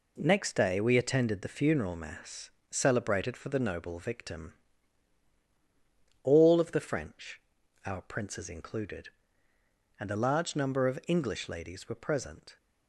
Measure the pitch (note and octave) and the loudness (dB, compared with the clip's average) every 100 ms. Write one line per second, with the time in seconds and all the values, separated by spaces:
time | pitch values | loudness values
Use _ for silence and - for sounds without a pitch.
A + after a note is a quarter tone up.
0 | _ - D3 G#3 - - G2+ F#2+ A2+ B2 | _ -2 2 2 2 0 2 2 4 4
1 | - C3+ A#2+ G2 - - C#3+ D#3 F#2+ E2+ | 4 0 0 -2 -6 0 2 2 0 -6
2 | D#2 - - - - _ _ - C#3+ B2 | -10 -12 -14 -16 -16 _ _ 0 2 2
3 | A2+ G2 G#2+ B2 - C#3 A#2 E2+ F2 E2+ | 2 0 0 -8 -4 -2 0 -2 -6 -8
4 | A#2 A#2 - E2+ D#2+ _ _ _ _ _ | -8 -10 -10 -12 -12 _ _ _ _ _
5 | _ _ _ _ _ _ _ _ _ _ | _ _ _ _ _ _ _ _ _ _
6 | _ _ C3 D3+ E3 E3+ E3 D3+ - G2 | _ _ 6 8 10 8 4 -2 -2 -6
7 | D#2 - - - _ _ _ _ - F#2 | -6 -14 -18 -18 _ _ _ _ -8 -8
8 | - - G#2 - F2 E2 - A2+ G#2 D#2 | -8 -8 -8 -10 -10 -12 -8 -8 -6 -10
9 | - _ _ _ _ _ _ _ _ _ | -16 _ _ _ _ _ _ _ _ _
10 | G2+ G#2 B2 D3 E3+ D3 C3+ C3 C3 C3 | -6 0 2 0 0 -2 -2 2 0 0
11 | - F3 B2 F2+ - E2+ E2+ F2+ - A2+ | 0 0 2 -4 -6 -8 -10 -14 -12 -8
12 | - C#3+ D2+ D#2 - - _ _ | -2 -2 -4 -16 -20 -20 _ _